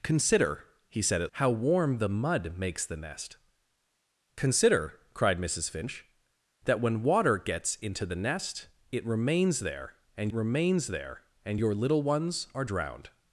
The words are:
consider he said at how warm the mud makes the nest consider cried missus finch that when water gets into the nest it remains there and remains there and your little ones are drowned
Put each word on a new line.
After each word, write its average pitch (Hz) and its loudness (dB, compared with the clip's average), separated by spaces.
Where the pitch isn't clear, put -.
consider 151 2
he 110 -2
said 90 2
at 85 -2
how 135 2
warm 135 2
the 104 2
mud 104 -2
makes 92 -4
the 82 -6
nest 78 -12
consider 135 2
cried 95 2
missus 85 -4
finch - -8
that 117 2
when 113 0
water 151 4
gets 85 -4
into 101 -6
the 87 -6
nest 123 -6
it 120 -4
remains 143 2
there 69 -8
and 104 -2
remains 143 0
there 69 -8
and 104 -2
your 107 2
little 143 2
ones 151 -2
are 131 -4
drowned 76 -6